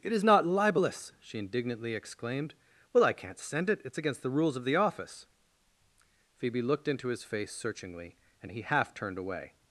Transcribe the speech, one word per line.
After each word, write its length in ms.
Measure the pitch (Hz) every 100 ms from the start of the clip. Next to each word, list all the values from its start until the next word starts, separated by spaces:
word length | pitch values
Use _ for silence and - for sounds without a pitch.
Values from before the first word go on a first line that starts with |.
"It 100 | -
is 100 | 220
not 240 | 214 202 165
libelous!" 640 | 190 214 196 160 - - _
she 180 | - 113
indignantly 560 | 98 120 120 113 117
exclaimed. 600 | 107 - - 117 135 151 - _ _ _
"Well, 120 | 240
I 100 | 190
can't 240 | - 92 92
send 320 | - 147 185
it; 120 | 202
it's 140 | 131 -
against 240 | 151 123
the 80 | 127
rules 260 | 139 165 127
of 80 |
the 100 | 123
office." 520 | 156 208 - 90 - - _ _ _ _ _ _ _ _ _ _
Phoebe 300 | _ 123 120
looked 240 | 120 147 -
into 220 | 131 127
his 140 | 117
face 280 | - 110 104
searchingly 640 | - 117 - 92 87 85 _ _ _
and 100 | -
he 120 | 98
half 320 | 104 143 -
turned 240 | - 104 90
away. 340 | 95 87 69 _ _